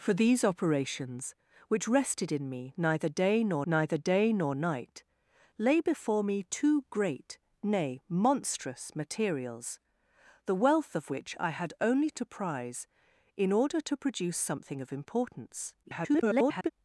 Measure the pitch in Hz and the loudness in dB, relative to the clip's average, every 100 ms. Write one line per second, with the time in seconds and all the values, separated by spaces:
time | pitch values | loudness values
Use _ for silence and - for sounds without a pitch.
0 | - 190 226 247 214 180 175 147 135 - | 0 4 4 4 2 2 0 2 0 -6
1 | 127 123 - - _ - _ 214 220 262 | -8 -10 -12 -14 _ -20 _ -2 2 2
2 | 262 - 175 147 135 127 127 156 165 156 | 2 -4 -2 -2 -4 -8 -10 0 2 2
3 | 165 151 185 226 220 156 139 160 156 160 | 0 2 2 4 2 0 2 2 2 0
4 | 180 185 220 214 147 139 170 135 - - | 2 4 4 2 0 0 -2 -2 -8 -18
5 | _ _ _ _ _ - 226 320 339 311 | _ _ _ _ _ -2 2 2 0 -2
6 | - 214 202 202 - - 294 302 - 214 | 0 0 0 -2 -4 0 2 2 0 -2
7 | 196 131 - - _ _ 202 208 143 127 | -2 -2 -10 -20 _ _ 0 0 0 -4
8 | _ 175 233 285 - - 139 120 - 151 | _ 2 2 2 -2 -6 -8 -10 -10 -8
9 | 147 - 214 143 123 117 120 - _ _ | -8 -2 -2 -2 -6 -10 -12 -16 _ _
10 | _ _ - _ - 185 254 311 - 165 | _ _ -20 _ -4 2 4 4 2 -8
11 | - 135 - - 170 143 170 - 220 262 | -4 -8 -8 -4 -4 -2 -6 0 2 2
12 | 302 - 233 - 190 139 123 120 - _ | 0 -2 -10 -4 -4 -4 -6 -10 -14 _
13 | _ _ _ - 190 202 285 339 - 285 | _ _ _ -2 2 4 2 0 -2 -2
14 | 277 - 175 165 - 147 - 139 127 139 | -2 -2 -2 -2 -4 -4 -6 -10 -6 -8
15 | 143 233 247 - 113 - - _ - - | -4 -2 -2 -6 -14 -12 -14 _ -14 -8
16 | 170 294 220 233 269 190 320 _ | 2 4 4 4 2 0 -6 _